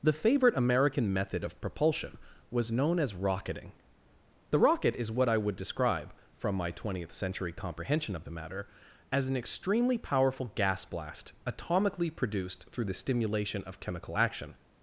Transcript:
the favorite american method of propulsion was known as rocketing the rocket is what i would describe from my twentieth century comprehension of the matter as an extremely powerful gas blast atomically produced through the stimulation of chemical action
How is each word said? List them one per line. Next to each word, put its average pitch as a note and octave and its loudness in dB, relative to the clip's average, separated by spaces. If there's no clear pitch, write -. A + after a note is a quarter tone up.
the D3 6
favorite B3 4
american B2 4
method F#2+ 0
of - -8
propulsion - -2
was A#2+ 0
known D3 2
as C3+ 0
rocketing F#2+ -2
the D3+ 2
rocket G#3 4
is A2 -4
what B2 2
i A2+ 4
would G#2 2
describe F#2+ -2
from G2+ 0
my F2+ 0
twentieth F2+ -4
century F#2 -4
comprehension G2 -2
of D#2+ -6
the - -10
matter E2 -8
as C3+ 0
an C3+ 0
extremely A#3 0
powerful C3+ 0
gas G2 2
blast - -8
atomically F3 0
produced G2 -4
through A#2+ -2
the F#2+ -2
stimulation G#2+ 0
of F#2+ -10
chemical E2+ -6
action G2+ 0